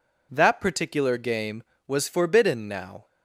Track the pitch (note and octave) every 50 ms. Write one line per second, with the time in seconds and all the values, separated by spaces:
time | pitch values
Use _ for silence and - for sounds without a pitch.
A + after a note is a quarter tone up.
0 | _ _ _ _ _ _ C3 C3+ E3 G#3 A#3 - - G3 - - E3 - - D3
1 | C#3 B2+ B2 A#2+ A#2+ B2 A#2 A2 G#2+ G#2+ G#2+ A2+ - _ _ _ _ - C3+ C#3+
2 | - - - F3 F3 E3 E3 A3+ A#3 F#3+ C#3 A#2 G#2+ G2+ G2+ F#2+ F#2 F#2 G2+ G#2
3 | - _ _ _